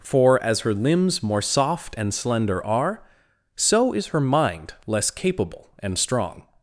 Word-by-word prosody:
For 130 -1 +4
as 110 -2 +1
her 110 - 0
limbs 175 - +1
more 105 -1 -1
soft 140 - 0
and 105 -3 -4
slender 110 -4 -2
are, 130 - -1 0.5
So 240 +4 +4
is 200 - -3
her 160 -3 -1
mind 130 - 0
less 105 0 +1
capable 190 - -4
and - - -4
strong. - - -2
130 Hz, 155 wpm, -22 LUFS, 105-175 Hz, 0.5 s, For